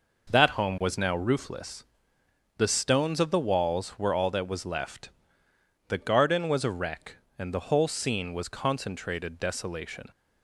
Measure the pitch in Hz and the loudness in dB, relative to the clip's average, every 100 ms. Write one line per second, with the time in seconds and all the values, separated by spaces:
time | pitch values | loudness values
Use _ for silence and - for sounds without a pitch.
0 | _ _ - 123 147 - 101 92 92 95 | _ _ 2 6 6 4 0 2 0 2
1 | 95 87 98 135 - - - - - _ | 0 2 2 0 0 -10 -10 -14 -18 _
2 | _ _ _ _ _ - 107 - - 131 | _ _ _ _ _ 0 2 2 4 2
3 | 156 160 160 180 117 95 85 87 - - | 2 0 2 2 4 2 2 0 -4 -2
4 | 101 87 95 95 92 92 90 80 67 - | 0 2 2 0 -2 -4 -4 -6 -6 -10
5 | - _ _ _ _ _ _ _ _ 95 | -18 _ _ _ _ _ _ _ _ -6
6 | - 113 147 175 165 143 127 87 85 80 | 2 4 4 2 0 0 0 -2 -4 -4
7 | - - _ - 92 90 - 147 160 - | -14 -20 _ -10 -4 -4 2 2 2 -2
8 | 135 104 90 87 87 - 135 135 104 90 | -2 -2 -4 -6 -6 -2 -2 -2 -6 -8
9 | - 87 85 82 92 - 92 85 78 - | -6 -6 -6 -4 -4 -4 -8 -8 -10 -12
10 | - _ _ _ | -16 _ _ _